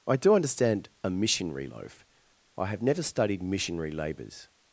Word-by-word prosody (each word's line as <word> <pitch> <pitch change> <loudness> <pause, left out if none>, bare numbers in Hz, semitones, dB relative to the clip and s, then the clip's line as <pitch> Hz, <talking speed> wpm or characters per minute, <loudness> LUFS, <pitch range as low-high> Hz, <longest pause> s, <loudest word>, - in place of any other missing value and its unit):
"I 130 - +4
do 190 +10 +6
understand 125 - +2
a - - -1
missionary 90 -8 0
loaf: - - -15 0.5
I 95 - -3
have 105 +2 -6
never 140 +7 +1
studied 100 - 0
missionary 85 -4 -3
labours." 80 -1 -9
100 Hz, 150 wpm, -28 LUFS, 85-125 Hz, 0.5 s, do